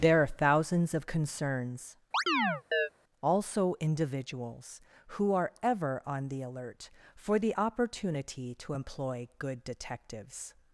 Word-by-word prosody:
There 160 -1 +9
are - - +2
thousands 160 +4 +4
of 155 -2 -2
concerns, 135 -5 -3 1.2
also 185 +3 +3
individuals, 135 -6 -3 0.3
who 205 -1 +1
are 180 -2 +2
ever 160 - +1
on 135 -1 -4
the 135 -1 -6
alert 125 -3 -11 0.2
for 210 +1 +2
the 220 -1 +1
opportunity 185 - -1
to 145 +4 -7
employ 130 -3 -5
good 130 -4 -6
detectives. 125 -2 -10
145 Hz, 110 wpm, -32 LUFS, 130-175 Hz, 1.2 s, There